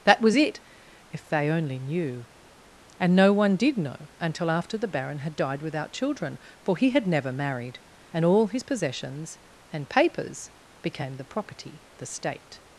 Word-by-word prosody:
That 205 Hz, +2 st, +8 dB
was 220 Hz, 0 st, +6 dB
it! 300 Hz, +4 st, +4 dB, 0.5 s
If 160 Hz, -, -12 dB
they 150 Hz, -1 st, +1 dB
only 155 Hz, -5 st, -1 dB
knew! 130 Hz, -3 st, -4 dB, 0.7 s
And 180 Hz, 0 st, +4 dB
no 195 Hz, +1 st, +9 dB
one 205 Hz, -1 st, +4 dB
did 255 Hz, -, +2 dB
know 150 Hz, -1 st, -5 dB
until 170 Hz, 0 st, -2 dB
after 170 Hz, +7 st, -1 dB
the 235 Hz, -, -3 dB
Baron 145 Hz, -4 st, -5 dB
had 155 Hz, +1 st, -7 dB
died 135 Hz, +2 st, -2 dB
without 155 Hz, -1 st, -5 dB
children 280 Hz, +3 st, -4 dB, 0.3 s
for -, -, +1 dB
he 260 Hz, +1 st, +4 dB
had 255 Hz, -7 st, +2 dB
never 140 Hz, -6 st, +1 dB
married 130 Hz, -2 st, -5 dB, 0.3 s
and 165 Hz, 0 st, 0 dB
all 210 Hz, +6 st, +6 dB
his 255 Hz, +4 st, -4 dB
possessions 155 Hz, -, -5 dB, 0.3 s
and 150 Hz, -4 st, -7 dB
papers 300 Hz, +6 st, +1 dB, 0.3 s
became 140 Hz, -5 st, -6 dB
the 135 Hz, -, -11 dB
property 210 Hz, +9 st, -10 dB
the -, -, -13 dB
state. -, -, -8 dB
165 Hz, 170 wpm, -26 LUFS, 140-210 Hz, 0.7 s, no